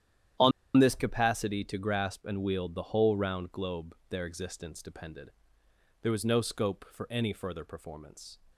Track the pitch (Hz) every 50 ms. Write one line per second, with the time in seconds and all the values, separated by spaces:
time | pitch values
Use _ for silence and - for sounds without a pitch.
0 | _ _ _ _ _ _ _ - 127 131 - _ _ _ - 135 131 127 - -
1 | - 120 - 120 117 113 113 - - 104 104 101 98 - - 95 92 107 104 98
2 | 98 95 - - - 107 101 98 98 98 95 92 90 85 82 92 90 - - 110
3 | 110 110 104 101 98 95 92 92 90 85 - 95 95 90 90 85 82 82 - _
4 | _ _ 95 92 87 82 80 87 95 87 - - 85 80 78 - - 87 - -
5 | - 80 78 76 69 64 _ _ _ _ _ _ _ _ _ _ _ _ _ _
6 | - 117 113 104 107 113 117 120 110 - - - 110 101 92 _ - - - -
7 | 107 - 117 120 117 107 95 - - 92 85 82 76 - - 82 - - 76 78
8 | 76 71 - - - - - _ - - _